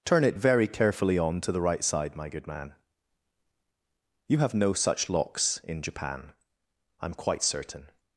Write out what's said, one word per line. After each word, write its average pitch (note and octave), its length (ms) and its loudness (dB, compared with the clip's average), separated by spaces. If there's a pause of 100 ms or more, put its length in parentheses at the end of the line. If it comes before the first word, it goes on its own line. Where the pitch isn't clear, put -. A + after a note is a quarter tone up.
Turn E3 180 4
it B2 120 2
very A#2+ 340 4
carefully G2 500 2
on E2+ 240 0
to - 100 -4
the F2+ 100 0
right E2+ 220 0
side, D2+ 320 -2
my D2+ 140 -8
good D#2 200 -10
man. D2 260 -10 (1500)
You D3+ 100 2
have C#3 160 2
no G2+ 200 4
such - 360 0
locks - 540 -2
in D#2+ 180 -6
Japan, C#2 500 -8 (680)
I'm E2+ 140 -6
quite - 280 -4
certain.'' C#2+ 460 -6 (300)